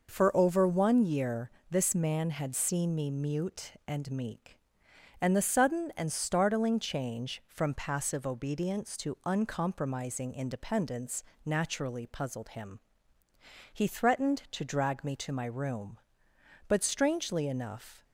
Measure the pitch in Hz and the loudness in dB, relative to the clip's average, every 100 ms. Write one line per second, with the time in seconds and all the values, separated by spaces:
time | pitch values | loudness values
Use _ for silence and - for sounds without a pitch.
0 | - - 190 - 180 180 185 180 202 247 | -16 2 4 6 4 6 4 4 6 6
1 | 196 147 127 117 123 _ _ 180 - 175 | 4 2 0 -2 -4 _ _ 0 2 2
2 | 160 156 165 143 139 127 - 175 170 160 | 2 2 0 -2 -4 -2 0 2 0 0
3 | 147 139 147 147 180 - - - - 147 | -2 -2 0 0 -2 -6 -16 -14 -6 -6
4 | 135 131 120 - - _ _ _ _ - | -4 -4 -4 -8 -18 _ _ _ _ -20
5 | - - 180 190 - 254 262 339 330 - | -20 0 4 4 4 4 4 4 -4 -4
6 | 160 - - 180 202 220 226 226 - 143 | -4 -2 0 4 4 4 2 0 0 -4
7 | 127 117 127 - _ - 151 139 - 143 | -4 -4 -6 -8 _ -2 -2 0 -2 -2
8 | - 147 135 123 143 147 175 202 - - | -2 -4 -4 -4 -4 -2 -2 -2 -6 -6
9 | - - 175 190 220 - 170 - 139 131 | -6 -4 -2 0 0 0 -2 0 -4 -2
10 | 123 - 127 135 131 127 - 220 143 123 | -4 -4 -6 -4 -6 -6 -2 -2 0 -4
11 | 127 - - _ - 156 165 - 135 120 | -6 -10 -10 _ -2 -2 -2 -4 -4 -6
12 | 120 - 135 - 110 117 101 98 _ _ | -10 -6 -6 -6 -10 -12 -12 -14 _ _
13 | _ _ _ _ - - - - 208 - | _ _ _ _ -20 -20 -20 -2 -2 4
14 | 240 254 269 277 - - 139 143 135 139 | 2 4 2 0 -4 -8 -2 0 0 -2
15 | 143 139 - 135 120 120 139 117 101 110 | -6 -6 -6 -4 -4 -4 -4 -4 -8 -16
16 | _ _ _ _ - - - 208 - - | _ _ _ _ -20 -20 0 2 2 2
17 | 277 330 - 170 143 131 117 107 - - | 2 2 -2 -2 0 -2 -4 -10 -14 -20
18 | _ | _